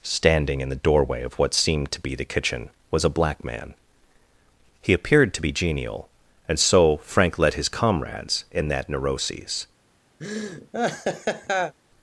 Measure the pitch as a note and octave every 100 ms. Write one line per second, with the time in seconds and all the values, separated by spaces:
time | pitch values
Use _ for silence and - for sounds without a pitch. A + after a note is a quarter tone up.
0 | - - E2 D#2+ C#2+ C2+ C2 C2+ D#2+ D2
1 | C2 B1 B1 - C#2+ - - D#2 C#2 -
2 | C#2 C2 C2+ - - A#1+ A#1 _ _ D#2+
3 | D#2+ E2 D#2 D2 C2 A#1 - - _ _
4 | _ _ _ _ _ _ _ _ - F#2
5 | - D3+ A#2+ - D#2 C#2+ F2 C#2+ A#1 G#1
6 | - _ _ _ - D#2+ - F#2+ D#2+ D2+
7 | - - F2+ - D2+ - D2 - A#2 F2
8 | A#1+ - - - - F2 D2+ C#2 - C#2
9 | C#2 C2+ - G1+ - - - _ _ _
10 | _ _ F3+ G#3+ G#3+ E3+ - A3 A3 -
11 | G3+ F3+ - A3 - F#3+ E3 _ _ _